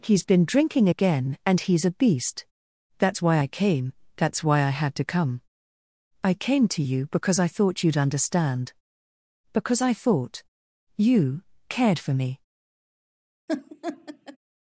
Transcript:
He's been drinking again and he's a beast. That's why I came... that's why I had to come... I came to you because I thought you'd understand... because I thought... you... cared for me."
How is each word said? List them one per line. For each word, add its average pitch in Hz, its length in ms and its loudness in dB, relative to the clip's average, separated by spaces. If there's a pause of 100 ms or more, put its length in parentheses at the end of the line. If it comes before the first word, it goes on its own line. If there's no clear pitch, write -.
He's 202 200 2
been 180 220 4
drinking 254 440 2
again 147 580 0
and 190 140 2
he's 170 260 0
a 180 60 2
beast. 180 540 -2 (540)
That's 190 220 -2
why 165 180 2
I 139 120 0
came... 139 460 -2 (240)
that's - 260 -2
why 147 180 2
I 139 80 0
had 143 260 -4
to 143 80 -4
come... 135 360 -2 (800)
I 190 120 2
came 254 360 2
to - 120 -4
you 131 320 -2
because 185 260 0
I 180 80 2
thought 185 380 -2
you'd 147 200 2
understand... 139 680 -2 (800)
because 233 280 -2
I 254 120 0
thought... 165 500 -2 (540)
you... 190 460 2 (260)
cared 226 320 0
for 139 140 -4
me." 131 260 -4 (2250)